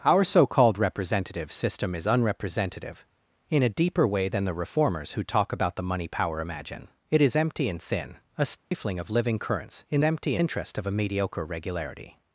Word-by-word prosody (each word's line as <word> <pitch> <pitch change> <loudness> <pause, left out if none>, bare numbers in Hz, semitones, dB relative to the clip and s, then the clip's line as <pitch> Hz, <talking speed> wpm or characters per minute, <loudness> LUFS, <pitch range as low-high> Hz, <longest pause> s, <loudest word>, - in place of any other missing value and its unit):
Our 195 - +6
so 175 -6 +7
called 115 -5 +5
representative 95 -6 -2
system 90 - +1
is 85 +1 -4
unrepresentative 105 -5 -1 0.5
in 150 - +4
a 125 - +4
deeper 165 - +2
way 95 -2 0
than 100 0 -1
the 95 - -2
reformers 85 - -1
who - - -3
talk - - 0
about 90 0 -1
the - - -5
money 90 -2 -3
power 80 -1 -2
imagine. 80 0 -9 0.2
It 155 0 +5
is 140 -1 +5
empty 155 -4 +1
and 85 -3 -6
thin: - - -5 0.2
a - - +2
stifling 95 -3 -2
of 85 +3 -8
living 120 0 +1
currents - - -4
in 145 -1 +3
empty 155 +1 +1
interest 170 -9 -1
of 100 - -6
a - - -2
mediocre 100 -5 -2
regularity. 80 -6 -7
100 Hz, 185 wpm, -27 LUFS, 90-130 Hz, 0.5 s, so